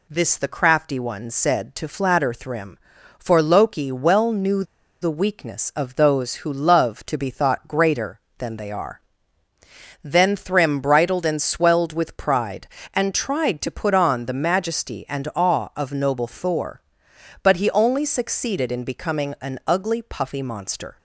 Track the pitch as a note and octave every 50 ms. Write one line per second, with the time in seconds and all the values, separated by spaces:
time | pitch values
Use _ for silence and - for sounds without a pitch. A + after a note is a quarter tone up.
0 | _ _ D3 E3 E3+ - - - - C3+ - - - E3 D#3+ D3+ - - C#3+ B2+
1 | B2 A#2+ G#2+ G2 A#2+ A#2 - - - D3+ C3 G#2+ G2+ B2+ _ - D#3+ D3 - -
2 | G3 F#3 F3+ E3+ D3 B2+ A#2 - - C3+ B2 A2 G2 G2+ D#2+ _ _ _ _ _
3 | - - _ _ - - F3+ E3 D#3 D#3 E3+ G3 A3 A3 - D#3+ C#3+ C3+ C3 B2+
4 | C3 E3 F#3 G#3 A3+ A#3 A3+ G3+ F#3+ F#3+ G3+ G3 F#3+ _ _ _ _ _ _ _
5 | F3 E3+ D3+ D3+ F#3+ G#3+ G3+ - - A#2+ G2 - - - _ D#3 C3+ B2 B2+ -
6 | D3+ D3 C#3+ C3+ B2+ A#2+ - - - D#3 C#3 C3+ D3 E3 F3 D#3+ C3 A#2 G#2 -
7 | - - - C3+ C#3 C3 - - D3 C3+ B2 - _ - - D3+ E3 D#3+ D3+ B2
8 | A2 F2+ G2 _ _ _ _ _ B2+ A#2 A2+ A2 G#2+ G2+ G#2 G2+ D#2+ B1 - _
9 | _ _ _ _ _ _ _ _ _ _ _ _ _ _ - - - - - _
10 | - D3 C#3+ F3 F#3 G3+ G3+ - - - F#3 F#3 E3+ D#3 C#3+ C#3 B2 C#3 D3 D#3
11 | E3+ E3+ F#3 F3+ E3 D#3+ D#3 D3+ - - - - C3+ E3+ E3+ F3 E3+ D#3+ D#3 D#3+
12 | E3 - - - - - C#3 B2 A#2 G#2 F#2+ F#2 - - - - - - _ F#3+
13 | G3 G3 F#3+ - - - C#4 D#4 D#4+ C4 E3+ D3 - D#3+ _ - - G#3 G3 F#3+
14 | F3+ D3+ C3 A#2+ A#2+ A#2+ B2 C3+ D3 E3+ F3 G3 F3+ E3+ D#3+ - - - A#2 F#2+
15 | F#2 - C#3+ C#3 C#3 D3 - D#3 F3+ F#3 D#3+ B2 G#2 - _ - C#3+ C3 C#3+ C#3
16 | C#3 C#3 C3+ B2 A#2+ A2+ - - - F3+ F3 D3+ G2+ - - - _ _ _ _
17 | _ _ _ - - - - - _ F#3+ F#3+ E3+ G3+ G3+ - G#3 A3 A#3+ C4 C#4
18 | D4+ C#4+ - B3+ A#3 - - - - A#3 G#3 D#3+ C3 A#2+ B2 B2 B2 C3+ B2+ -
19 | - E3 D#3 D3+ C#3+ C#3+ C#3 _ - C#3 C3 - _ - E3+ F#3+ F#3 G#3+ A3+ A#3
20 | A3 _ - - C3+ - - C#3 C3+ B2+ A2+ G#2 F#2+ - - - - - - _